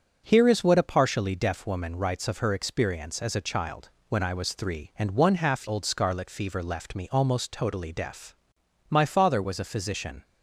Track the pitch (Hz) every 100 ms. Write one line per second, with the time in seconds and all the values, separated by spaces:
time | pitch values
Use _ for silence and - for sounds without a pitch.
0 | _ _ - 220 240 233 175 175 - 156
1 | 131 - 95 92 110 92 - 92 85 87
2 | 92 92 - 98 113 98 - - 107 85
3 | 80 - 117 - - - 82 71 - _
4 | _ 110 92 90 90 - 98 80 73 -
5 | 104 101 175 185 156 135 - 107 - -
6 | 95 90 92 - 98 95 87 82 - 98
7 | 90 135 135 123 - - 113 95 82 82
8 | 76 - - _ _ _ _ _ _ 151
9 | 151 196 190 120 95 92 95 113 90 95
10 | 78 67 _ _